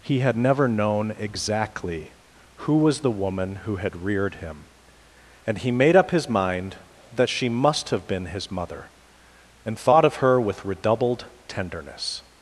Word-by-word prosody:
He 140 -3 0
had 125 -3 +2
never 135 +4 +3
known 105 -1 0
exactly 105 -5 -4 0.4
who 150 - +1
was 155 -2 +4
the 135 -4 +1
woman 95 -2 -4
who 100 +1 -6
had 90 -1 -6
reared 100 -3 -2
him, 75 -2 -14 0.8
and - - -2
he 125 -1 -2
made 135 +8 +5
up 185 -1 +7
his 170 -4 +1
mind 95 -3 -1 0.4
that 125 -1 +3
she 130 - 0
must 145 +5 +1
have 95 - -2
been 95 -2 -4
his 95 0 -8
mother, 90 -2 -9 0.8
and 110 0 -6
thought 140 +8 +6
of 150 - +4
her 130 -2 +4
with 100 -4 -3
redoubled 110 +5 -1 0.2
tenderness. 90 -4 -7
110 Hz, 160 wpm, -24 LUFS, 95-130 Hz, 0.8 s, up